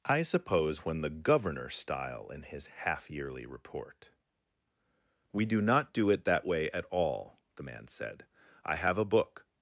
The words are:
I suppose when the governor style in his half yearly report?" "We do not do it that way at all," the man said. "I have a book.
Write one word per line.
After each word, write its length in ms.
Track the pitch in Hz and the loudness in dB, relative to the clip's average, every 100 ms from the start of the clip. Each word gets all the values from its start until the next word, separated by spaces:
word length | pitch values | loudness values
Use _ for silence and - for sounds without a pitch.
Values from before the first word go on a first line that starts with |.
I 180 | - 147 | 2 2
suppose 600 | 165 175 - 90 78 78 | 2 0 2 2 4 0
when 180 | 82 80 | -4 -2
the 100 | 76 | -4
governor 580 | 78 78 147 92 67 62 | -2 4 4 2 -6 -6
style 600 | - - 67 65 60 50 | -6 -4 -4 -4 -8 -10
in 120 | 73 | -14
his 260 | 73 71 - | -12 -10 -10
half 440 | - 87 73 - | -6 -4 -4 -6
yearly 340 | 73 69 64 | -8 -8 -10
report?" 640 | 60 64 - 71 - - - _ _ _ _ _ _ _ _ _ _ _ _ | -12 -14 -10 -10 -10 -16 -20 _ _ _ _ _ _ _ _ _ _ _ _
"We 120 | 104 | -2
do 160 | 110 110 | 2 2
not 300 | 104 135 147 | 4 4 2
do 180 | - 101 | 0 4
it 140 | 98 | 4
that 220 | - 85 | 4 2
way 260 | 90 82 78 | 2 0 0
at 140 | 90 | -4
all," 500 | - 90 80 55 50 _ _ - | -2 0 2 0 -8 _ _ -14
the 60 | |
man 260 | 67 58 - | -12 -12 -12
said. 380 | - 57 - - _ - - | -8 -8 -10 -20 _ -20 -12
"I 120 | - 80 | -4 0
have 240 | 92 92 | 0 2
a 60 | 101 | 4
book. 420 | 107 - - _ _ | 4 4 -6 _ _